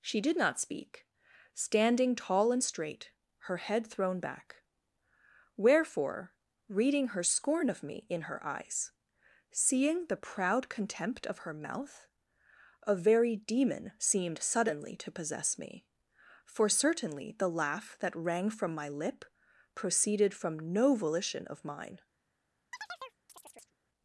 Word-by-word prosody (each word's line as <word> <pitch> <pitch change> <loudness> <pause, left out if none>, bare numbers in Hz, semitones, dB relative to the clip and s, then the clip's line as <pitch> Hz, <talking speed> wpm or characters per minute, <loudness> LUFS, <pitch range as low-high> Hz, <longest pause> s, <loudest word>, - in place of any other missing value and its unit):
She 220 - -1
did 315 +10 +1
not 340 - +2
speak, - - -7 0.5
standing 240 +3 +3
tall 205 0 +3
and 250 +1 +1
straight, 160 -11 -3 0.4
her 180 - -2
head 220 +5 -2
thrown 190 -5 -2
back; 180 - -10 1.0
wherefore, 305 +9 +3 0.4
reading 260 +7 +2
her 185 -7 -4
scorn 290 - +3
of - - -4
me 220 0 -11
in 175 -1 -4
her - - -8
eyes, - - -4 0.6
seeing 325 - +3
the - - -2
proud 210 +7 -1
contempt 225 +3 -5
of 205 - -6
her 165 - -9
mouth, 220 - -10 0.8
a 205 -2 +3
very 225 +5 +5
demon 225 +1 -1
seemed 175 -5 +2
suddenly 225 -11 0
to - - -11
possess - - -2
me, - - -14 0.6
for 215 -2 +1
certainly 215 - +2
the 190 -2 +1
laugh 150 -3 -3
that 185 -5 -3
rang 175 +5 -1
from 200 -6 -4
my 150 -2 -7
lip, 155 - -6 0.5
proceeded 205 +1 +3
from 165 -5 -6
no 215 - +4
volition 170 -3 -2
of - - -14
mine. - - -11
215 Hz, 125 wpm, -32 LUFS, 175-250 Hz, 1.0 s, very